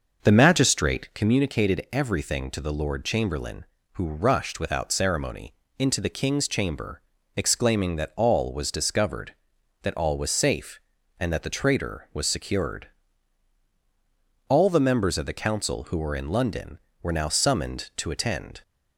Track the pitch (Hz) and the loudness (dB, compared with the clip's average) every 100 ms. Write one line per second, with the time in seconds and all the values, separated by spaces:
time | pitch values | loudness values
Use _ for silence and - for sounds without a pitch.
0 | _ _ 113 107 147 156 131 - 71 65 | _ _ 6 8 8 6 4 4 0 -2
1 | - - 104 127 139 - 104 87 - 127 | -6 -2 2 2 2 2 2 2 -2 -4
2 | 135 87 - 69 65 - 69 73 76 69 | 0 -2 -2 -4 -4 -6 -4 -2 -2 -4
3 | - 110 107 76 58 52 - _ _ - | -2 -2 0 -2 -6 -12 -16 _ _ -6
4 | 85 78 110 131 - - 80 67 - - | -6 0 2 2 -2 -8 -4 -4 -2 0
5 | 95 80 67 53 55 _ _ - 135 - | 0 0 -4 -10 -14 _ _ -2 -2 0
6 | 139 - 135 143 - - 92 73 - - | -4 -2 -2 0 -2 0 -2 -2 -8 -12
7 | _ _ _ - - - 120 110 92 82 | _ _ _ -4 0 2 2 2 0 -2
8 | 76 - 120 80 62 67 69 - - 110 | -4 0 2 4 0 -4 -4 -2 -2 0
9 | 104 69 - _ _ _ _ _ 101 - | -2 -4 -10 _ _ _ _ _ -6 -2
10 | 80 71 71 - 147 98 - - _ _ | -2 0 -2 2 2 0 -6 -20 _ _
11 | _ _ 87 82 - - 139 131 58 52 | _ _ -2 -2 -4 -2 0 0 -2 -12
12 | - 76 - - - 98 73 50 - _ | -10 -4 -4 -4 -2 -2 -2 -6 -16 _
13 | _ _ _ _ _ _ _ _ _ _ | _ _ _ _ _ _ _ _ _ _
14 | _ _ _ _ _ 143 196 170 135 127 | _ _ _ _ _ 4 4 4 4 4
15 | 98 82 71 - 110 107 - 60 - 85 | 2 0 -4 -4 -2 -2 -2 -6 -4 -4
16 | 78 69 69 104 127 - - - _ _ | -2 -4 -2 0 0 -2 -10 -18 _ _
17 | 87 82 76 - - 113 64 64 - - | -2 0 0 2 2 2 -2 -6 -10 -8
18 | - 73 120 76 50 - _ _ _ | -6 -4 -4 -4 -8 -18 _ _ _